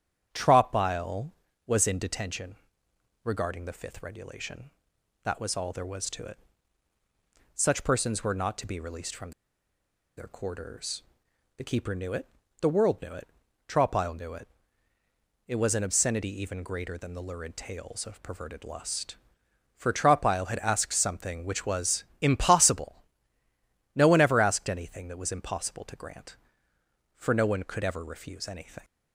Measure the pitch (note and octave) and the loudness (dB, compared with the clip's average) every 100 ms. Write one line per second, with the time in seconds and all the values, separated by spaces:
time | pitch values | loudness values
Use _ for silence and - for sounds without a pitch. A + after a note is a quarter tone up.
0 | _ _ _ - - B2+ - A2 F#2+ F2 | _ _ _ 0 8 8 8 2 2 0
1 | F2 F#2 D3 _ _ _ - A2 G#2 F#2+ | -2 -6 -6 _ _ _ 0 4 4 0
2 | F#2 - G2 - F#2 G2 _ _ _ _ | -4 -4 -6 -6 -10 -16 _ _ _ _
3 | _ _ A#2 G2+ F2 E2+ F2 - - - | _ _ -4 -2 -2 -4 -10 -10 -12 -10
4 | - - - - - - C3 _ _ _ | -12 -12 -14 -10 -10 -10 -16 _ _ _
5 | _ _ - - G#2+ - F2+ F#2+ F#2 F#2+ | _ _ -4 -2 -2 -2 -4 -6 -8 -6
6 | - - - - _ _ _ _ _ _ | -8 -8 -12 -14 _ _ _ _ _ _
7 | _ _ _ _ _ - - C#3 - B2+ | _ _ _ _ _ -2 0 2 2 0
8 | A#2+ G#2+ A2 F#2+ F#2+ - G2+ F2+ E2 E2+ | 0 -2 -2 0 -2 -4 -8 -6 -6 -8
9 | F2+ - F2+ - _ _ _ _ _ _ | -10 -10 -14 -14 _ _ _ _ _ _
10 | _ - - - F#2+ E2+ E2 - - - | _ -18 -16 -8 -8 -6 -10 -10 -8 -10
11 | _ _ _ _ _ - - A#2+ G#2+ F#2 | _ _ _ _ _ -14 -2 -2 -2 -4
12 | F2+ C3+ - _ _ _ D#3+ F3 G#3+ A#2 | -2 -4 -6 _ _ _ 2 4 2 2
13 | E2 E2+ - _ _ _ - D3+ C3 G2+ | -6 -12 -14 _ _ _ -2 2 4 2
14 | F2 E2 E2+ E2+ - _ _ _ _ _ | -2 -4 -8 -10 -14 _ _ _ _ _
15 | _ _ _ _ - A#2+ A2+ G#2+ G2 - | _ _ _ _ -6 2 2 2 2 2
16 | B2+ A2 G2 G2 G2 F#2 F2 F2+ F2+ E2+ | 2 0 -2 -6 -6 -8 -6 -6 -6 -8
17 | F2+ F2 F#2 F2 E2 - - F2 - - | -8 -8 -8 -8 -10 -10 -10 -10 -10 -10
18 | - G#2 - F2 D#2 D2+ D#2 D#2 - - | -10 -12 -12 -10 -10 -12 -12 -10 -6 -8
19 | - - _ _ _ _ _ _ B2+ - | -8 -16 _ _ _ _ _ _ -2 4
20 | C#3+ D3 A2+ F#2 F#2 A#2 A2 G#2 - - | 6 6 4 0 -2 -2 0 0 0 0
21 | G2+ F2+ F#2 E2+ F2+ G2 - F#2 F2+ - | 0 -2 -8 -6 -4 -4 -2 -2 0 -2
22 | - _ C#3+ C3+ - F3 - B2 - - | -4 _ 2 4 6 8 8 4 -6 -14
23 | _ _ _ _ _ _ _ _ _ C3+ | _ _ _ _ _ _ _ _ _ 6
24 | D3+ E3+ C#3+ B2 G#2 - - F2+ F2 - | 8 10 8 8 6 4 -2 -4 -6 -12
25 | F2+ F2 F#2 F#2 - F#2+ - - - - | -10 -8 -6 -6 -6 -6 -6 -10 -14 -12
26 | - - - - _ _ _ _ _ _ | -14 -14 -18 -20 _ _ _ _ _ _
27 | _ _ - A2+ G#2+ G2 - - G2 E2+ | _ _ 0 4 4 0 -4 -2 -2 -4
28 | D#2+ D#2+ - F2+ - F2+ - - - _ | -10 -12 -12 -12 -10 -12 -14 -18 -18 _
29 | _ | _